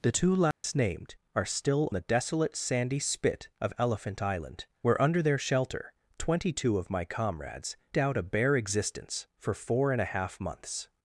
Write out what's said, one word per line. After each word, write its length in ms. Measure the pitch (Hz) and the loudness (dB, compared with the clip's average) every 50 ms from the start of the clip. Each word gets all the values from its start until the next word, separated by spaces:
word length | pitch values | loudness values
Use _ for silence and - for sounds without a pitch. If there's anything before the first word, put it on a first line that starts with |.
| - | 2
The 80 | 123 | 2
two 240 | - - - 180 | 2 4 2 4
last 440 | 185 185 175 151 - _ - - - | 4 4 4 2 2 _ -8 -2 0
named 400 | 143 120 98 82 - - - - - _ _ _ | 2 2 2 0 -4 -10 -16 -18 -20 _ _ _
are 100 | 110 95 | -2 -2
still 460 | - - - - 139 139 143 156 - 101 | 0 -4 -2 0 2 2 2 2 0 0
the 80 | 92 | -4
desolate 540 | - - 113 120 - - 170 160 156 - - | 0 2 0 0 2 0 0 0 0 -2 -2
sandy 440 | - - - 131 123 123 123 135 143 | -6 -4 -2 0 0 0 0 -2 -2
spit 480 | - - - - - 135 - - - - _ _ | -2 -4 -4 0 0 0 0 0 -12 -20 _ _
of 120 | - 104 - - | -6 -4 0 0
Elephant 440 | 120 123 113 - - 104 95 - | 0 0 0 -2 -4 -8 -6 -2
Island, 440 | 107 98 98 85 78 65 64 - - _ _ _ | -2 -2 -2 -2 -6 -8 -12 -14 -18 _ _ _
where 180 | - 120 117 - | 2 2 4 6
under 220 | 131 147 165 175 | 4 4 4 4
their 160 | 160 151 143 131 | 2 2 2 2
shelter 560 | - - 139 131 131 - - - - - _ _ _ _ _ - | 0 0 0 0 0 0 -4 -10 -10 -12 _ _ _ _ _ -4
twenty 340 | - - 165 170 - 190 | 0 0 0 2 0 -2
two 260 | 143 - - 123 107 95 | -2 2 2 2 2 2
of 120 | 87 - | 0 0
my 160 | 101 90 87 | -2 -4 -2
comrades 720 | - - - 113 104 87 78 71 65 57 67 - - - _ _ _ - | -4 -4 -2 -2 -2 -2 -4 -8 -10 -10 -10 -10 -12 -12 _ _ _ 0
out 200 | 156 135 139 131 | 0 0 2 0
a 60 | 120 | -2
bare 320 | 90 95 - 107 120 139 147 | -2 0 0 2 4 4 2
existence 720 | 127 110 98 101 104 98 - _ - - - - - - _ _ | 2 0 0 0 0 0 0 _ -8 -10 -8 -10 -10 -10 _ _
for 160 | _ - 113 | _ -4 -4
four 380 | 98 - - - 113 127 139 139 | -4 -4 -2 0 2 2 2 2
and 100 | 131 117 | 2 0
a 40 | 95 | 0
half 340 | - - 98 92 92 - - | 0 -2 -4 -4 -4 -6 -6
months. 500 | 92 85 - - - - - - - _ _ _ _ | -6 -6 -6 -8 -12 -10 -10 -10 -10 _ _ _ _